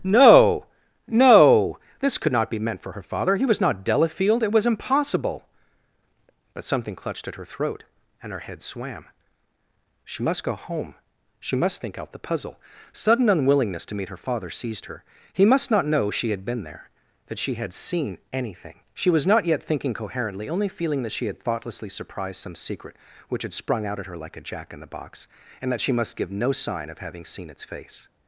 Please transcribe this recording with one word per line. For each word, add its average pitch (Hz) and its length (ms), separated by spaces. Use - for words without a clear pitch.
No, 180 600
no! 156 680
this - 200
could - 120
not 117 180
be 110 100
meant 107 220
for 92 120
her 98 100
father 113 320
he 208 100
was 247 160
not 117 240
Delafield 180 580
it 208 100
was 214 120
impossible! 220 840
But - 100
something 113 320
clutched - 320
at 95 80
her 90 100
throat, - 380
and 110 80
her 92 80
head 85 240
swam. 120 440
She - 180
must 165 220
go 117 100
home; 113 400
she - 160
must 175 240
think 98 180
out - 140
the - 60
puzzle. - 420
Sudden 233 360
unwillingness 135 580
to 107 80
meet 98 140
her 95 80
father 104 320
seized - 360
her. - 180
He 196 120
must 254 240
not 190 160
know 135 260
she 110 200
had 98 140
been 117 180
there, 78 280
that - 120
she 127 160
had 101 180
seen 135 460
anything. 113 440
She - 160
was 156 160
not 196 200
yet 156 140
thinking 131 340
coherently, 107 540
only 196 200
feeling 151 340
that 113 100
she 120 140
had 95 160
thoughtlessly 117 460
surprised 95 520
some 90 140
secret, - 400
which 120 160
had 104 100
sprung 113 320
out 101 140
at 90 80
her 87 100
like 78 200
a 80 40
jack 82 320
in 78 60
the 76 80
box, 76 400
and 127 120
that 113 80
she - 100
must 120 260
give 92 140
no 113 220
sign 82 360
of 80 100
having 85 260
seen 85 260
its - 140
face. - 440